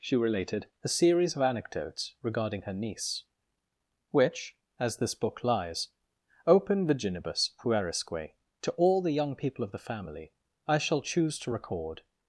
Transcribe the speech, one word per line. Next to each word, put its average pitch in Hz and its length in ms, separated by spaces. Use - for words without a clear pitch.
She - 120
related 110 500
a - 40
series 170 480
of 139 80
anecdotes 104 800
regarding 110 400
her 101 100
niece, 101 520
which, - 480
as 123 180
this 117 160
book - 300
lies 95 460
open 196 400
virginibus 101 640
puerisque, 87 720
to - 80
all 185 320
the 170 80
young 143 240
people - 280
of 98 80
the - 60
family, 78 560
I 151 120
shall 147 240
choose 160 360
to - 120
record. 82 500